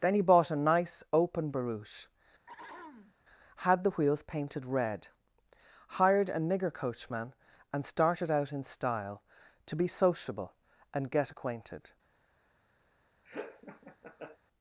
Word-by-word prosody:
Then 180 +3 +3
he 205 - +5
bought 175 -3 +7
a 155 - -2
nice, 165 +4 +2
open 165 -1 +2
barouche, 120 -5 -5 1.5
had 185 +1 +3
the 200 - +4
wheels 150 -3 +1
painted 145 -2 -6
red, 125 -7 -2 0.8
hired 195 +1 +4
a 160 - -3
nigger 180 +1 -1
coachman 120 -1 -6 0.4
and 140 -1 -3
started 170 +1 +1
out 145 -1 0
in 140 -2 -6
style 105 -7 -4 0.4
to 155 - -2
be 175 +1 +2
sociable 180 -1 +1 0.4
and 135 -2 -4
get 145 -3 +1
acquainted. 120 -4 -9
150 Hz, 110 wpm, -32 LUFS, 130-175 Hz, 1.5 s, bought